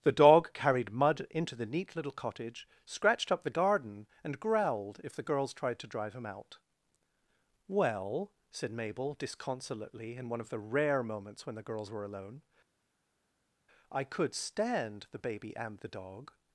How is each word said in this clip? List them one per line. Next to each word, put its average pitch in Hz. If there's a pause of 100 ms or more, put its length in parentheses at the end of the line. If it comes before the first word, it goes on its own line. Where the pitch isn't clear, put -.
The 139
dog 151
carried 127
mud 143
into 160
the 117
neat 135
little 135
cottage, 117 (200)
scratched -
up 180
the 143
garden, 127 (180)
and 135
growled 151
if -
the 131
girls 139
tried 123
to 120
drive 107
him 123
out. 101 (1080)
"Well," 135 (180)
said 110
Mabel, 117
disconsolately, 120
in 123
one 117
of 110
the 120
rare 131
moments 107
when 113
the 110
girls 107
were 104
alone, 101 (1500)
"I 135
could 147
stand 147
the -
baby 110
and 110
the 110
dog. 98 (240)